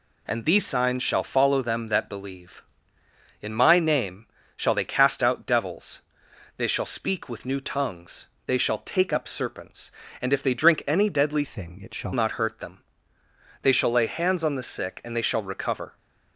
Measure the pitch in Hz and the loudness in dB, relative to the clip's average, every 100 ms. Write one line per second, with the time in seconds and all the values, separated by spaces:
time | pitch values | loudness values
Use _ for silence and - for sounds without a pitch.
0 | _ _ - 113 131 202 - 127 127 127 | _ _ -6 -2 2 2 2 0 0 0
1 | - 104 - 135 139 139 117 117 113 107 | 0 0 2 4 4 4 0 -4 0 -2
2 | - 101 98 92 90 - _ _ _ _ | -2 -8 -8 -12 -16 -20 _ _ _ _
3 | _ _ _ _ 107 110 135 175 156 147 | _ _ _ _ -6 2 6 6 4 0
4 | 98 92 - _ _ - 127 104 98 - | -2 -8 -20 _ _ -2 0 0 0 4
5 | 139 - 123 127 117 120 98 82 - - | 4 4 0 0 0 0 0 -8 -12 -14
6 | _ _ _ - - - 117 - 104 - | _ _ _ -20 -20 -4 -2 -2 -4 -4
7 | - 190 - 117 127 139 - 143 127 87 | -4 -4 -6 -8 -4 -4 -2 -2 -2 -4
8 | 87 - - _ - 127 - 110 - - | -12 -14 -14 _ -2 0 0 -2 0 0
9 | 185 139 - - 123 - 87 - - - | 2 0 -2 -4 -4 -6 -16 -16 -18 -18
10 | - - 127 135 135 127 165 160 - 170 | -20 -6 0 2 2 4 4 4 0 2
11 | 208 147 147 147 143 - 85 90 101 - | 2 2 2 0 -2 -6 -8 -10 -10 -6
12 | 95 123 110 - 113 - 87 92 _ _ | -4 0 0 0 -4 -4 -12 -12 _ _
13 | _ _ _ _ - - 135 131 123 120 | _ _ _ _ -20 0 2 4 4 4
14 | 117 - 175 185 156 139 - - 95 - | 2 0 0 2 0 -2 -6 -4 -6 -6
15 | 120 117 113 117 98 95 - 110 85 _ | -4 -2 0 -2 -2 -4 -2 -2 -6 _
16 | _ _ _ | _ _ _